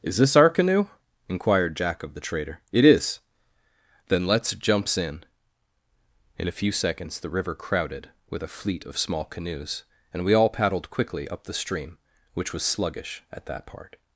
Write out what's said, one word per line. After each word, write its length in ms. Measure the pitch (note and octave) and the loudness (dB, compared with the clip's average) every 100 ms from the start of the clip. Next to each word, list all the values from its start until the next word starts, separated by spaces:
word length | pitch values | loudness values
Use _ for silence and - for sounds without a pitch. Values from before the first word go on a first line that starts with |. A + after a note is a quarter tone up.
"Is 140 | - F#2+ | -2 4
this 180 | C3+ | 6
our 140 | - D#3+ | 8 6
canoe?" 380 | E3 F#3 F#3+ G3+ _ _ _ - | 6 2 2 0 _ _ _ -8
inquired 460 | F#2 - F#2+ F2 | -2 2 2 2
Jack 280 | D#2 F2 E2 | -2 -4 -4
of 100 | E2 | -10
the 60 | C#2+ | -12
trader. 400 | - D#2+ D2 E2 _ | -6 -6 -6 -12 _
"It 120 | A2+ | 6
is." 340 | D3 A2+ - - _ _ _ _ _ _ _ _ _ | 8 8 4 -8 _ _ _ _ _ _ _ _ _
"Then 180 | F2+ | 0
let's 280 | F2+ A2+ - | 2 0 0
jumps 420 | - - G#2 G2 - | -4 0 0 0 -2
in." 260 | E2 D#2 - _ _ _ _ _ _ _ _ _ _ - | -4 -8 -16 _ _ _ _ _ _ _ _ _ _ -8
In 100 | F2 | -6
a 40 | |
few 200 | - G#2 | -2 -2
seconds 480 | - F2 E2 D#2 - | 0 -2 -4 -8 -8
the 100 | E2 | -4
river 240 | F2+ F2 | -4 -4
crowded 560 | D#2 - F#2 D2+ C#2 - _ _ | -10 -2 -2 -2 -8 -14 _ _
with 120 | D#2+ | -10
a 60 | - | -10
fleet 380 | - G#2 E2+ | -6 -4 -4
of 120 | - - | -6 -6
small 280 | - E2 | -4 -4
canoes, 580 | D#2 - E2+ D2+ - - _ _ _ | -6 -8 -8 -8 -8 -10 _ _ _
and 120 | F2+ | -4
we 80 | F2+ | 2
all 160 | A2 A2 | 4 4
paddled 400 | - G#2 F#2+ - | 2 0 0 -4
quickly 380 | - B2 D#2+ C#2+ | -4 -4 -4 -8
up 140 | - | -10
the 100 | - | -8
stream, 440 | - - F2 C#2+ - _ _ _ | -8 -6 -6 -8 -16 _ _ _
which 180 | - - | -8 -6
was 120 | E2 | 0
sluggish 600 | - - F2+ - - - _ | 0 0 -2 -4 -12 -16 _
at 140 | - | -16
that 200 | - A#1+ | -12 -12
part. 320 | - - - - _ | -12 -18 -18 -20 _